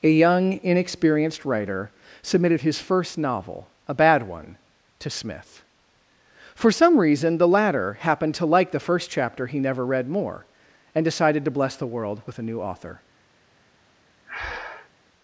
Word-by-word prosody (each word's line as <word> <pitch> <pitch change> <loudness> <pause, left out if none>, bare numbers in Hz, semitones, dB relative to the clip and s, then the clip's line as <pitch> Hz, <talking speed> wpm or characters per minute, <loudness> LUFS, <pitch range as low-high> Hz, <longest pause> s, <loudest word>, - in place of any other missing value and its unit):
A 155 - +6
young, 175 +4 +4
inexperienced 160 -4 +1
writer 105 -5 -4 0.3
submitted 175 -3 +2
his 155 -1 -1
first 180 +1 -2
novel, 145 -6 -5 0.2
a - - -4
bad 155 -8 +5
one, 85 -3 -15 0.4
to - - -8
Smith. - - -10 0.9
For 225 - +4
some 330 - +6
reason 165 -1 +2
the 175 0 +5
latter 200 +1 +2
happened 155 -1 0
to 170 - -2
like 180 +3 +4
the 150 - -2
first 175 +3 -2
chapter 125 +1 -3
he 140 +3 -6
never 130 -2 -2
read 130 0 -2
more 195 +3 -5 0.5
and 155 +1 +1
decided 155 -2 +1
to 155 - -1
bless 135 -2 -2
the 135 - -7
world 115 -2 -7
with 125 - -14
a - - -9
new 115 +1 -7
author. - - -11
155 Hz, 150 wpm, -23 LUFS, 130-175 Hz, 0.9 s, A